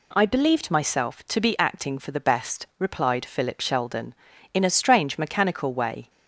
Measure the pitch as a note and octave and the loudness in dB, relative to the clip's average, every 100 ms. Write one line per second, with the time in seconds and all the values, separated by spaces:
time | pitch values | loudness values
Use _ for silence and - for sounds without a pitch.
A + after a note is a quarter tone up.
0 | _ G3+ G#3 B3+ D4+ D#4+ - D#3 C#3+ C#3 | _ 2 4 4 4 2 2 0 0 -2
1 | A#2+ - - A3+ A3 - E3 - C#3+ C3+ | -2 -6 -4 0 0 2 -2 -2 -6 -6
2 | - C#3+ C3+ A#2+ - - - _ F#3 - | -6 -2 2 2 -2 -12 -12 _ -6 -2
3 | C3 B2 - - B2+ - - C3 A#2+ A#2 | 0 0 -4 -2 -4 -4 -2 -2 -2 -6
4 | A#2 - _ - _ F#3+ F#3 - - A#3+ | -8 -16 _ -20 _ 0 2 2 4 4
5 | C#3+ - D#3 - F#3+ - C#3 B2 A#2 A#2+ | 4 -4 -4 0 -2 0 -4 -2 -4 -6
6 | B2+ _ | -16 _